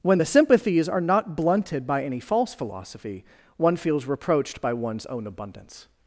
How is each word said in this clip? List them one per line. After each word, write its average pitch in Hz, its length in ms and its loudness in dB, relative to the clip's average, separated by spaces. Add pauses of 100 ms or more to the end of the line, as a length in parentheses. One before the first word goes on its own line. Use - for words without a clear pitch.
When 185 180 4
the 165 80 4
sympathies 220 640 4
are 185 120 0
not 185 340 0
blunted 170 520 0
by 139 180 -2
any 127 160 -6
false 226 340 -2
philosophy, 98 720 -10 (320)
one 170 200 2
feels 147 300 -2
reproached 139 540 -2
by 120 120 -2
one's 113 340 -6
own 117 200 -8
abundance. 101 640 -14 (180)